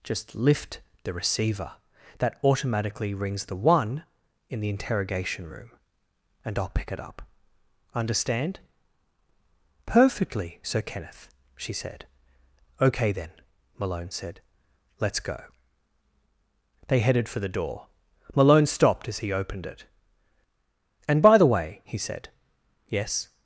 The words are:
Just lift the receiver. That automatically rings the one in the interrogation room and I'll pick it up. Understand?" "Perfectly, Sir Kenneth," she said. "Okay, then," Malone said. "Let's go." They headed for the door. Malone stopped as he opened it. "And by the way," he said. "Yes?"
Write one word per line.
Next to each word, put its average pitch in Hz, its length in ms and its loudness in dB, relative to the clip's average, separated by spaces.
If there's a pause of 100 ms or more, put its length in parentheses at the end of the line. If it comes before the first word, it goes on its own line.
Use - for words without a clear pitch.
Just - 320 -6
lift 127 460 0 (220)
the 95 100 -6
receiver. 104 600 -2 (440)
That 120 260 -2
automatically 107 680 0
rings 98 320 -4
the 101 100 -8
one 127 480 0 (460)
in 120 100 -6
the 104 100 -2
interrogation 98 760 -4
room 92 240 -16 (720)
and 101 140 -6
I'll 95 120 -4
pick - 220 -2
it 98 80 -6
up. - 220 -14 (720)
Understand?" 117 680 -2 (1300)
"Perfectly, 196 800 2
Sir - 180 -2
Kenneth," - 480 -12 (260)
she - 180 -8
said. - 320 -10 (720)
"Okay, 127 320 2
then," 87 200 -8 (460)
Malone 90 340 -4
said. - 300 -10 (580)
"Let's 104 200 -2
go." - 260 -8 (1400)
They 131 120 2
headed 117 300 2
for - 100 -6
the 98 180 -6
door. 78 300 -6 (480)
Malone 147 300 8
stopped - 420 2
as 110 120 -8
he 101 120 -4
opened 95 340 -4
it. - 200 -12 (1200)
"And 151 140 4
by 214 160 10
the 160 140 8
way," 80 340 -2
he - 120 -8
said. - 320 -8 (580)
"Yes?" - 440 -4 (140)